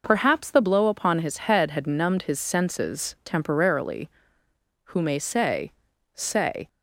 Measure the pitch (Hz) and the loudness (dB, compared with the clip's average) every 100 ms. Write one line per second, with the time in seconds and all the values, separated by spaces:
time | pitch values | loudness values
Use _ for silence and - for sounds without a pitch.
0 | - 214 262 311 - 285 190 196 214 208 | 2 4 4 2 2 2 4 4 2 2
1 | 185 165 160 - - 208 151 151 147 147 | 0 2 -2 -4 2 2 2 -2 -2 0
2 | 170 185 - 139 - 175 180 - 82 - | 0 0 -2 -4 -2 0 0 -2 -6 -6
3 | - - - 165 156 147 180 143 - - | -8 -10 -4 -4 0 0 2 0 -4 -8
4 | - _ _ _ _ _ _ _ - 185 | -10 _ _ _ _ _ _ _ -6 -2
5 | 160 143 - 233 185 80 73 _ _ _ | 0 -2 -2 -2 0 -2 -6 _ _ _
6 | _ - - 214 160 - - _ | _ -10 -4 0 -2 -4 -12 _